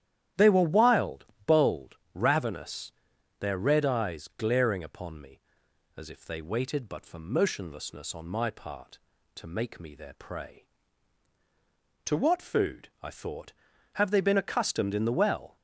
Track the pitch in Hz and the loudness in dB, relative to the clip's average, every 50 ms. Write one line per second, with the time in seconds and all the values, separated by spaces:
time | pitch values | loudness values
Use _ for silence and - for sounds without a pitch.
0 | _ _ _ _ _ _ _ - 208 214 190 185 175 156 156 208 233 247 233 160 | _ _ _ _ _ _ _ 6 8 8 8 8 4 6 6 6 6 6 6 4
1 | 104 82 67 69 - - _ _ - - 156 156 143 117 87 71 65 - - _ | 2 0 -6 -10 -16 -20 _ _ 2 4 6 6 6 4 2 0 -8 -14 -20 _
2 | _ _ _ 92 107 131 147 156 123 113 95 78 78 - - - - - _ _ | _ _ _ 2 2 4 4 4 0 -2 -4 -6 -8 -10 -12 -12 -12 -14 _ _
3 | _ _ _ _ _ _ _ _ - 101 98 92 98 135 147 151 143 139 127 117 | _ _ _ _ _ _ _ _ -2 -2 -2 0 2 2 2 4 2 2 0 0
4 | 110 92 82 78 - - _ - 107 113 120 127 127 117 101 92 82 78 - - | -2 -2 -4 -8 -12 -16 _ -4 0 0 2 2 2 2 0 -2 -6 -10 -10 -10
5 | 90 85 80 76 71 67 67 _ _ _ _ _ _ _ _ _ _ _ _ - | -10 -10 -10 -12 -14 -16 -20 _ _ _ _ _ _ _ _ _ _ _ _ -14
6 | 78 78 73 _ - - 82 80 78 82 101 120 131 - - 143 123 98 78 76 | -14 -12 -14 _ -10 -10 -8 -8 -6 -4 -4 -4 -2 -2 -4 -6 -6 -6 -12 -12
7 | - - - 82 80 85 120 160 202 - - - 95 82 71 69 - - - 76 | -12 -12 -14 -12 -8 -2 0 0 0 0 -2 -6 -8 -10 -10 -10 -12 -12 -12 -12
8 | 73 - - 82 80 85 95 113 120 113 - - - 80 73 65 - _ - - | -12 -10 -10 -10 -8 -6 -4 -2 -2 -4 -4 -8 -12 -12 -12 -12 -14 _ -20 -20
9 | _ _ _ _ _ _ _ - - 85 85 107 120 117 - - 85 78 73 73 | _ _ _ _ _ _ _ -16 -12 -8 -6 -6 -6 -6 -8 -14 -14 -14 -14 -14
10 | 76 71 - _ - - - 82 71 - - - _ _ _ _ _ _ _ _ | -16 -16 -16 _ -12 -10 -8 -8 -8 -10 -14 -20 _ _ _ _ _ _ _ _
11 | _ _ _ _ _ _ _ _ _ _ _ _ _ _ _ _ _ _ _ _ | _ _ _ _ _ _ _ _ _ _ _ _ _ _ _ _ _ _ _ _
12 | _ - 147 160 220 311 349 - - - - 135 101 78 67 - - - _ _ | _ -4 -2 0 2 0 0 0 -4 -2 0 0 0 0 -2 -12 -20 -20 _ _
13 | - 78 - - - 90 73 78 82 - _ _ _ _ _ _ _ _ _ - | -14 -12 -12 -8 -8 -8 -8 -8 -12 -16 _ _ _ _ _ _ _ _ _ -2
14 | 208 190 202 196 170 196 202 202 190 - - 247 214 - - - 101 101 98 104 | 0 2 2 2 4 4 2 2 0 0 -2 -2 -2 0 0 0 0 0 0 0
15 | 110 117 120 151 202 208 127 76 - - _ _ | 0 0 2 2 2 0 0 -4 -6 -16 _ _